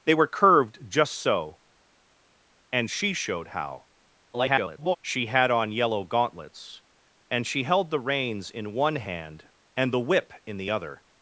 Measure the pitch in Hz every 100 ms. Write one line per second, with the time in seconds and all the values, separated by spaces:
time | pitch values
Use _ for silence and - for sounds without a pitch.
0 | - 160 156 - 196 170 117 - 110 120
1 | 147 - 135 98 78 - _ _ _ _
2 | _ _ _ _ _ _ _ 127 117 -
3 | 202 175 - 90 80 90 73 65 _ _
4 | _ _ _ 120 - 135 90 78 170 180
5 | - 131 113 131 127 117 110 110 120 107
6 | 87 117 120 87 73 - - - _ _
7 | _ _ _ 120 120 143 127 185 170 156
8 | 123 139 127 104 90 117 104 110 147 151
9 | 98 87 80 78 - _ _ - 131 123
10 | 123 180 - - - 98 95 107 80 69
11 | _ _